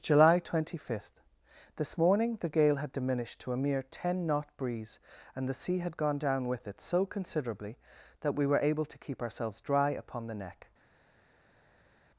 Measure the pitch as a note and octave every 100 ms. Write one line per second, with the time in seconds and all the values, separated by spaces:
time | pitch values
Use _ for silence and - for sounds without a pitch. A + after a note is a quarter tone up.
0 | - D3 D#3 F3 - E3 D#3 D#3+ - A2
1 | - _ _ _ _ - - - D3+ -
2 | E3+ G#3 A#3 A3+ D#3+ D#3 D3+ C#3+ C#3 C#3
3 | B2+ B2 A#2 - - B2 C#3+ C#3 - -
4 | F3+ F#3 E3 D3 D3 - B2+ A#2 A2 -
5 | - - - - C3 C3 - F3+ F3 -
6 | D3+ C#3+ C#3+ C3+ B2 B2 G#2 - - F3
7 | F#3+ G3+ F3+ D#3 B2 G#2 G#2 A#2+ - -
8 | - _ D3+ C#3+ C#3+ C#3+ D3 D3+ D3+ -
9 | - C3 A#2 - A2+ - - C#3 C#3+ C#3+
10 | - A#2+ A#2 G#2+ F#2+ - - _ _ _
11 | _ _ _ _ _ _ _ _ _ _
12 | _